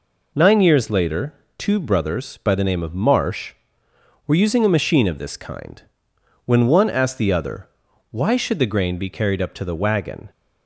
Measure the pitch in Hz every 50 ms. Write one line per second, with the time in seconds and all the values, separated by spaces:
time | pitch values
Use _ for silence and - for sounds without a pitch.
0 | _ _ _ _ _ _ _ 139 160 196 220 214 190 175 156 135 113 - 107 95
1 | 90 80 76 87 120 151 _ _ _ _ _ - - - 202 214 165 104 101 87
2 | 76 78 85 117 131 - - - _ 107 98 95 98 95 92 87 85 80 82 92
3 | 104 135 135 95 71 82 95 - - - - _ _ _ _ _ _ _ _ _
4 | _ _ _ _ _ - 151 170 208 214 233 240 226 202 175 151 - - 175 147
5 | 110 92 78 71 71 69 - - - - - 50 50 50 50 - _ _ _ _
6 | _ _ _ _ _ _ _ _ _ - 120 120 120 117 147 185 214 214 - 131
7 | 131 131 - - 113 98 92 85 71 65 52 101 98 _ _ _ _ _ _ _
8 | _ _ - 110 131 190 247 247 - - 226 160 131 104 101 104 92 90 90 87
9 | 95 92 - - 110 101 98 92 92 87 _ - 98 87 85 80 98 107 110 104
10 | 87 - 50 50 - - _ _ _ _ _ _ _